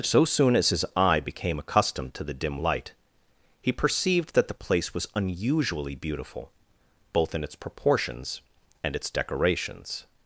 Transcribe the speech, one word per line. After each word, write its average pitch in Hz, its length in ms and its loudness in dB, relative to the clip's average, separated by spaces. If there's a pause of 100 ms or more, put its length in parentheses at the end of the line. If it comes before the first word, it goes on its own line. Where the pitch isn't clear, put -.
So - 220 6
soon 131 300 4
as 90 140 4
his 82 160 0 (100)
eye 92 240 6
became 76 400 -4
accustomed 73 540 0
to - 100 -8
the 71 100 -6
dim 71 280 -4
light, 78 320 -2 (640)
he - 120 0
perceived 175 640 0
that 123 120 6
the - 60 -8
place - 420 -2
was 87 220 -6
unusually 92 800 -2
beautiful, 69 560 -8 (600)
both 82 220 2
in 76 100 -2
its - 100 -10
proportions - 840 -2 (420)
and 73 140 -4
its - 140 -6
decorations. - 960 -2 (200)